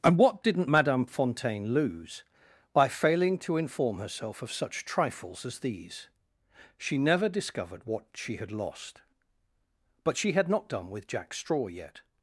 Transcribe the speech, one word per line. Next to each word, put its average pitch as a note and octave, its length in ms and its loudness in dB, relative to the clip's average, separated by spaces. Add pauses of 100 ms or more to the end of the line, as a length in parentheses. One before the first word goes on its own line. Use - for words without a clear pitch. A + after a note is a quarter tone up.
And E3+ 140 8
what G#3+ 240 6
didn't F3+ 280 2
Madame C3+ 380 4
Fontaine A#2+ 680 -2
lose, F#2 500 -2 (500)
by C#3 140 8
failing F3 520 2
to E3+ 180 -2
inform B2+ 420 -2
herself G#2 420 -8
of A#2+ 100 -10
such - 340 -6
trifles - 600 -4
as B2 140 -8
these? F#2 480 -8 (720)
She - 200 -4
never E3+ 300 4
discovered G2+ 580 -6
what A2 200 -6 (100)
she - 220 -8
had G2+ 140 -10
lost. G2+ 500 -8 (1000)
But D#3+ 120 2
she G#3 160 0
had F3+ 180 2
not G3+ 200 0
done F#2 200 -6
with G2 180 -10
Jack - 260 -8
Straw C#3+ 340 -2
yet. F2 340 -14 (220)